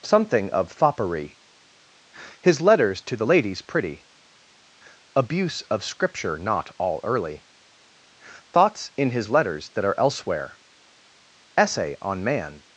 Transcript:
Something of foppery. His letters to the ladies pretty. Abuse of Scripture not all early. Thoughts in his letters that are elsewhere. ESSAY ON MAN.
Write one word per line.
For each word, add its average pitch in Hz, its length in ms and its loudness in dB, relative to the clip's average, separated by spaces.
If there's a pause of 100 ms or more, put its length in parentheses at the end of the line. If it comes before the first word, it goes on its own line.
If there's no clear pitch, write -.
Something 170 460 2
of 90 260 -2
foppery. 85 640 -2 (1040)
His 165 180 4
letters 151 440 4
to - 120 -6
the 110 120 -2
ladies 117 360 2
pretty. 80 440 -6 (1080)
Abuse 156 500 -2
of 107 200 -4
Scripture - 560 -4
not 95 380 -4
all 87 240 -4
early. 87 440 -4 (1080)
Thoughts 202 420 2
in 139 140 0
his 117 220 -2
letters 98 380 0
that 98 160 -2
are 101 140 0
elsewhere. 90 600 -2 (1000)
ESSAY 101 420 0
ON 95 240 -4
MAN. 80 400 -4 (120)